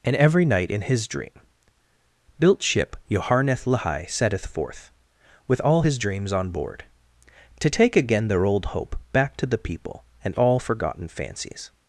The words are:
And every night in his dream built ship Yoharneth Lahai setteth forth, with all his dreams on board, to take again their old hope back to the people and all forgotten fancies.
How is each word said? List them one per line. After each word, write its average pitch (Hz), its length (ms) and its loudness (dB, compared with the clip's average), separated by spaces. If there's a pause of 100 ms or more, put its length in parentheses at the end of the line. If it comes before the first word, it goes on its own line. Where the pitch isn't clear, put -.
And 127 120 0
every 156 300 4
night 92 260 2
in 104 100 -2
his 113 260 0
dream - 240 -10 (1080)
built 185 240 4
ship - 320 -2 (140)
Yoharneth 127 560 0
Lahai 87 440 -2
setteth 101 380 -2
forth, - 420 -8 (580)
with 127 140 2
all 156 220 2
his 143 160 2
dreams 98 340 -4
on 92 200 -2
board, 71 340 -8 (720)
to 156 100 2
take 226 280 4
again 110 320 2
their 92 160 4
old 101 200 2
hope - 300 -6 (160)
back 135 260 0
to - 80 -2
the 123 120 -2
people - 480 -10 (180)
and 98 120 -4
all 123 220 4
forgotten 95 520 -4
fancies. - 600 -12 (180)